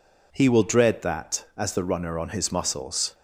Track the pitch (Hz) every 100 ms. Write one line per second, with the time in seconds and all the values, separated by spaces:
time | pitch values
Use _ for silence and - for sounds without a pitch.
0 | _ _ _ - 135 117 95 120 117 -
1 | 90 80 - - - - 98 - 90 87
2 | 85 82 82 90 - 90 - - 65 -
3 | - _